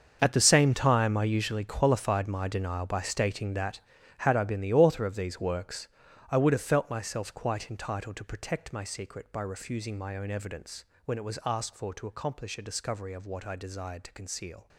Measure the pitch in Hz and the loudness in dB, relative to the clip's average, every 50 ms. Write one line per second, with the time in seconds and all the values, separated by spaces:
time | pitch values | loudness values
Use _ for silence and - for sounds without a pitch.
0 | _ _ _ - - 131 - 127 - - 165 147 147 139 127 - - 139 123 113 | _ _ _ 2 2 4 4 6 8 8 8 8 8 6 4 6 6 6 6 6
1 | 113 110 107 107 107 110 110 110 107 - 113 107 104 - - - 143 139 131 - | 6 4 4 2 2 2 2 0 0 0 -4 -4 -4 -4 0 4 6 6 6 4
2 | - - 104 98 95 107 98 95 95 95 95 98 95 87 87 90 90 90 104 92 | 4 0 2 2 2 0 -2 -2 -2 -2 -2 -2 -2 -2 -2 -4 -2 -2 -2 -4
3 | 92 - - - 107 101 - - 104 98 95 98 95 98 - - _ _ _ _ | -2 -4 0 0 0 0 0 -2 -4 -4 -2 -2 -4 -4 -6 -10 _ _ _ _
4 | - - - - - 135 123 117 104 104 107 98 98 95 110 143 165 160 - - | -20 -20 -14 0 2 4 4 4 2 0 -2 -2 0 4 8 8 8 8 6 2
5 | 113 98 98 104 92 90 - - 95 90 87 90 92 - - - - _ _ _ | -4 -4 -2 -4 -4 -4 -4 -2 -2 -2 -2 -2 -4 -8 -12 -14 -14 _ _ _
6 | - - - - - - 135 131 135 151 143 127 - - 151 143 - - 120 113 | -20 -20 -20 -20 -8 0 2 4 4 4 4 2 2 2 2 2 2 0 -6 -6
7 | 104 - - 113 101 - _ - - 123 110 104 - - 113 - - - 107 98 | -6 -4 -6 -6 -6 -6 _ -4 -2 -2 -2 -2 -6 -10 -10 -10 -6 -6 -6 -6
8 | - 107 101 - 104 - - - - - 170 - _ - - 110 98 - - - | -6 -8 -10 -12 -10 -10 -10 -10 -4 -6 -6 -6 _ -10 -10 -10 -8 -8 -10 -10
9 | 98 - - 98 - _ - 110 104 95 95 - - - 123 113 107 113 104 98 | -10 -10 -12 -14 -14 _ -8 -6 -6 -6 -8 -10 -8 -8 -6 -6 -6 -6 -8 -6
10 | 95 98 98 98 101 101 101 104 101 98 90 80 - - - - - _ _ _ | -6 -6 -6 -6 -6 -4 -6 -6 -6 -8 -10 -10 -12 -14 -16 -16 -16 _ _ _
11 | _ - 120 110 104 107 110 - - 123 113 113 113 - - - 113 98 90 - | _ -6 -4 -4 -4 -8 -8 -4 -2 -2 -2 -2 -4 -8 -8 -8 -8 -8 -8 -8
12 | - 107 - - - 147 135 - 120 104 - - 104 107 - - - 123 113 104 | -10 -10 -10 -6 -6 -6 -6 -6 -10 -10 -10 -10 -10 -8 -8 -6 -4 -4 -6 -6
13 | 98 95 92 92 98 101 95 92 92 104 95 92 98 92 95 98 92 92 90 87 | -6 -10 -10 -10 -8 -8 -8 -8 -6 -8 -8 -8 -8 -10 -8 -8 -8 -8 -8 -10
14 | - - _ - 98 92 - - 98 87 78 - - _ - | -12 -16 _ -14 -10 -8 -8 -8 -8 -10 -12 -14 -18 _ -20